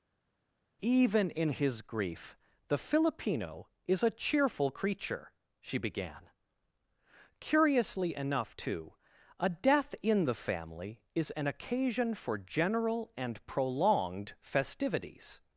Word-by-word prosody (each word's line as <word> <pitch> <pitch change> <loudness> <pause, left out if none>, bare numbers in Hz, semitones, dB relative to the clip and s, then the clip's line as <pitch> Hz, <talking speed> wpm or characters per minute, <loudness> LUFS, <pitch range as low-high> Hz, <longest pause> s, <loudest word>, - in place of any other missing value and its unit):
"Even 225 -6 +5
in 160 -1 0
his 135 -5 -1
grief 100 -6 -5 0.3
the 145 - +2
Filipino 320 +2 0 0.2
is 185 +3 +2
a 230 - +6
cheerful 225 - +2
creature," 195 - -4 0.3
she - - -5
began; - - -5 1.1
"curiously 250 - +3
enough, 140 -1 -2
too, 80 -1 -6 0.5
a 190 +2 +2
death 275 - +3
in 210 -4 +4
the 125 -5 +1
family 90 +4 -6
is 160 -2 0
an 150 -2 -2
occasion 245 - -1
for 110 - -4
general 225 - 0
and 120 -4 -6
prolonged 130 - +1
festivities. 205 - -3
175 Hz, 110 wpm, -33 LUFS, -, 1.1 s, a